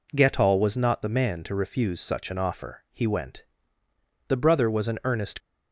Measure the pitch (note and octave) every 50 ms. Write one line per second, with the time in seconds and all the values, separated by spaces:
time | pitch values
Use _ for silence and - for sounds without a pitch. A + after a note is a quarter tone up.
0 | _ _ - C#3 C#3 C3+ - - A2 G2 G2 F#2+ G#2 G#2 G2 B2 B2 A#2+ A#2 -
1 | - G#2+ A2 B2+ C3 A2 F2 E2+ D#2+ - G2+ G2 F#2+ - - B2+ A#2 G2 F2+ E2
2 | - - C2+ B1 - - F#2+ F#2 F#2 F2+ - - - A#1+ - - _ _ _ -
3 | A#2+ A2 G#2 F2 C#2 C2 - - _ _ _ _ _ _ _ _ _ _ _ _
4 | _ _ _ _ _ _ C3+ B2 B2+ D#3 E3 C#3+ B2 A2 A2 G#2+ G#2+ A#2 A2+ -
5 | - C3 B2 A2 G#2 - - - _ _ _ _ _ _